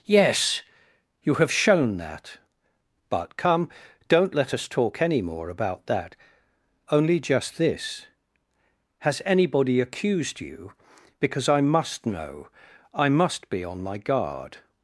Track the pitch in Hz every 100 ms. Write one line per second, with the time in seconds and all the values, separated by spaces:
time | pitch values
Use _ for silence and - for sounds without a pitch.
0 | - 208 165 - - - - _ _ _
1 | _ _ - 139 156 - - 185 123 92
2 | 80 78 - - _ _ _ _ _ _
3 | _ 92 87 - 180 170 165 - - _
4 | _ 170 185 147 131 127 - - 113 -
5 | 170 147 90 82 82 92 107 92 - 104
6 | 87 - - _ _ _ _ _ - 151
7 | 156 170 131 127 - - 160 - - -
8 | - _ _ _ _ _ _ _ _ _
9 | 151 139 190 185 180 139 131 123 123 -
10 | 208 190 135 - 69 82 87 - _ -
11 | _ _ 139 143 127 143 143 160 - -
12 | 117 90 76 71 71 _ - - _ -
13 | 143 143 175 - - 95 87 92 95 101
14 | 123 135 80 69 69 - _ _